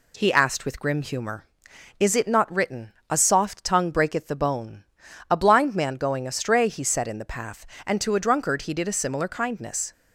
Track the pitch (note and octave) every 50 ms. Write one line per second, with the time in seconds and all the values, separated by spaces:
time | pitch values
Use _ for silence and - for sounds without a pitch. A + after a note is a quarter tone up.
0 | _ _ - - G#3 G3 - C#3 C#3 C3 - - - C#3 - - - D3 D3 D3+
1 | C#3 - C#3+ B2+ A#2 G#2+ G#2+ G#2 _ _ _ _ _ - - - - - _ _
2 | G3+ G3+ F#3+ A#3+ - G#3 A#3 A3 - - F3 F#3+ F3+ - C3 A#2+ A2+ G#2+ _ _
3 | _ _ D#3 D#3+ - - G3+ F#3 G3+ G3+ - - _ - F#3+ F3+ F3+ E3+ D3+ D#3+
4 | D#3 D3+ - D#3+ - - D3 C#3 D3 C#3+ C#3 A#2+ A2+ A2 A2 G#2 _ _ _ _
5 | - - - - - _ F3+ E3 F#3 G3+ G#3+ A#3+ D4 C#4+ G3+ F#3 D3+ C3+ C3 C3
6 | C#3 C#3 C3+ C3 B2+ B2+ B2+ - - - A3+ A#3+ A#3 G#3+ - - C#3 - - C#3
7 | A#2+ A#2 G#2+ G#2+ G#2+ - - A#2+ A2+ A2 G2+ - - - - - - - G3+ G3
8 | - G#3+ G#3 G3+ F#3+ A3+ B3 D4 C#4 - C#3 C#3 - - D#3 D#3+ E3+ - - -
9 | - B2+ C3+ C#3 E3 F#3 - - A#3 B3 A#3 - A2+ A2 - - - - _ _
10 | _ _